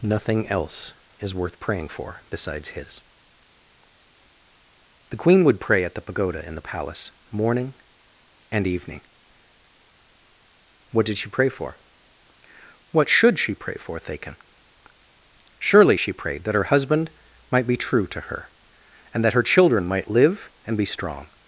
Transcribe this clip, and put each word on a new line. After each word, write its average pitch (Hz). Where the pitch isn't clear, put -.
Nothing 107
else -
is 98
worth 87
praying 87
for -
besides 76
his. -
The 117
queen 180
would 123
pray 98
at 87
the -
pagoda 90
in 85
the 82
palace 82
morning 120
and 101
evening. 87
'What 113
did 104
she -
pray 131
for?' 67
'What 156
should 226
she -
pray -
for, 82
thakin? 76
Surely 165
she -
prayed -
that 107
her 101
husband 147
might 127
be 123
true 110
to -
her, -
and 113
that 107
her 120
children 123
might 92
live 143
and 113
be 101
strong. 73